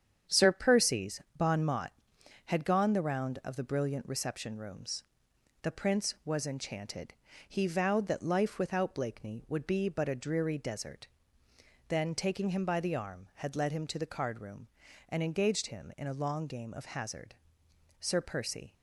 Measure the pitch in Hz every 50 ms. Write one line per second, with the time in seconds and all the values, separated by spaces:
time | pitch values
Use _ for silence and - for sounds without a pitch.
0 | _ _ _ _ _ - - - 196 190 180 _ - 254 247 233 - - 131 104
1 | 95 101 - - - _ _ - 170 160 160 156 156 156 135 113 90 - _ _
2 | _ _ _ _ - - - - _ - 175 165 151 - 185 190 202 214 214 196
3 | 160 151 139 131 131 131 127 - - 127 131 139 127 - 139 143 143 139 139 135
4 | - - 131 - - 127 - - - 113 110 107 107 104 92 - - - - -
5 | _ _ _ _ _ _ _ _ _ _ _ _ - 160 - - - 196 196 208
6 | - - - _ _ 151 156 151 131 147 135 135 - - 113 98 101 - - 92
7 | 82 - - _ _ - - - - _ - 202 190 180 160 185 180 190 202 220
8 | 214 185 160 - - 160 175 185 214 208 - - 190 - - 185 190 185 - -
9 | 131 117 - - - 107 107 117 - - 156 156 143 - 190 190 190 196 160 -
10 | 151 143 135 123 - 143 160 165 160 160 156 143 - 127 107 104 - 76 67 -
11 | - _ _ _ _ _ _ _ _ _ _ - - - - _ _ _ 165 160
12 | 156 165 160 - - 190 185 - 196 196 180 190 190 180 175 170 165 180 165 127
13 | 104 98 92 90 98 - _ - - 143 139 143 147 147 147 160 156 147 - 151
14 | 156 - - - 139 120 113 113 107 101 101 101 113 - _ _ - - - -
15 | - _ - 165 165 160 156 196 196 214 214 - - - - 95 - - - -
16 | 147 139 135 139 147 143 147 156 160 139 131 120 117 113 - - - - - 139
17 | 113 110 - 69 - - - _ _ _ _ _ _ _ _ _ _ _ - _
18 | - - - 175 - - - 143 113 - - - - - _ _